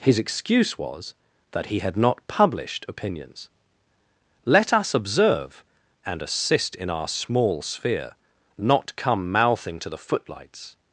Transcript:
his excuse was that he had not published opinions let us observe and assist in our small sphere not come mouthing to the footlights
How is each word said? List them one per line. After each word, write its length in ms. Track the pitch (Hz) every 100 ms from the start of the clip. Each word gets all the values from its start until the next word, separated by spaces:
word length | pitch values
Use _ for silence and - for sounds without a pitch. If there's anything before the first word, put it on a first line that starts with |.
his 160 | 135 113
excuse 600 | 110 - - 247 - -
was 340 | 71 76 - - _ _ _
that 160 | 85 82
he 120 | 104
had 160 | 92
not 300 | 92 120 - -
published 580 | - 202 98 - - -
opinions 640 | - 101 85 64 - - _ _ _ _ _ _ _ _ _
let 280 | - 175 214
us 220 | 220 190
observe 680 | 131 98 120 214 90 67 - _ _ _ _
and 180 | - 85
assist 500 | 76 - - 156 -
in 160 | - 90
our 180 | 80 78
small 540 | - - 120 113 78
sphere 520 | - - 123 95 62 - _ _ _ -
not 380 | 107 139 -
come 340 | - 135 107 90
mouthing 520 | 101 120 113 - 82
to 80 | -
the 80 | 78
footlights 800 | - - - 71 69 - - _ _